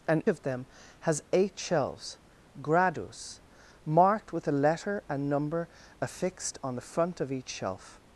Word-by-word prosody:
And 160 -1 +3
of 190 -9 +2
them 130 -2 -4 0.3
has 160 -3 +1
eight 185 +1 +3
shelves - - -2 0.4
(gradus), 165 +5 +1 0.5
marked 185 +7 +6
with 165 +1 -5
a 155 - +2
letter 160 +8 +2
and 140 -1 -2
number 150 +4 -1 0.3
affixed 185 0 -3
on 130 -2 -4
the 125 - -9
front 170 0 -1
of 135 -3 -4
each 130 -1 -6
shelf... 95 -1 -7
160 Hz, 145 wpm, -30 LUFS, 140-175 Hz, 0.5 s, marked